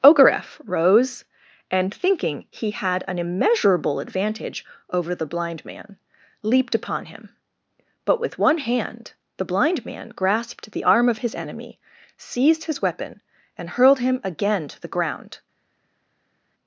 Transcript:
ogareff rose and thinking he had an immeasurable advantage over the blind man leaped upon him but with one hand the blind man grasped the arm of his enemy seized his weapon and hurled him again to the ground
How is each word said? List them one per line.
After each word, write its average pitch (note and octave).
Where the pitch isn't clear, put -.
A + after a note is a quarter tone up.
ogareff C#4
rose G3
and F#3+
thinking G3
he G#3+
had F#3
an F3+
immeasurable F3+
advantage F#3+
over F3
the E3
blind E3+
man -
leaped B3+
upon D#3+
him -
but -
with C#3+
one B3+
hand B3
the -
blind A#3+
man F2
grasped G#3
the -
arm A3+
of A3+
his A3+
enemy D3+
seized D#4
his -
weapon -
and E3+
hurled C4
him B3+
again G3
to -
the -
ground -